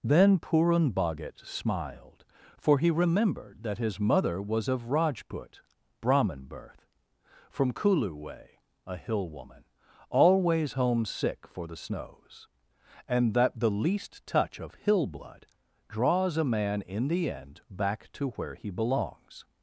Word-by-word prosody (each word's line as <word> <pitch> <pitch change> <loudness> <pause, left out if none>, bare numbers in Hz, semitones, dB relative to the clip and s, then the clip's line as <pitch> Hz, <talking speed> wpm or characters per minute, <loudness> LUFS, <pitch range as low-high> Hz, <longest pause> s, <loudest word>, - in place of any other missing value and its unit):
Then 185 +10 +7
Purun 165 -2 +3
Bhagat 85 -5 -4
smiled, - - -6 0.3
for 145 -2 +4
he 170 +4 +4
remembered 170 - +1
that 105 -1 -4
his 110 -5 -2
mother 100 -3 +2
was 110 +4 -2
of 125 -2 -2
Rajput 150 -2 -2 0.4
Brahmin 110 - +2
birth, - - -16 0.6
from 130 -2 0
Kulu 160 - +1
way 75 0 -13 0.3
a 95 - -6
Hill 100 -2 -3
woman, 75 -2 -16 0.4
always 170 -7 +5
home 120 -2 +1
sick 100 - -3
for 85 -2 -9
the 85 0 -11
snows - - -10 0.6
and 120 -3 +2
that 120 -1 +3
the 115 -2 +2
least 165 - -2
touch - - 0
of - - -11
Hill 205 -6 +2
blood 75 -7 -13 0.4
draws 160 +10 +1
a 160 - +2
man 105 -4 0
in 105 +8 -3
the 170 +2 0
end 70 +1 -11
back 100 +1 -3
to 140 -2 -3
where 120 - -7
he 105 - -9
belongs. 115 +8 -3
120 Hz, 140 wpm, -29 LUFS, 100-160 Hz, 0.6 s, Then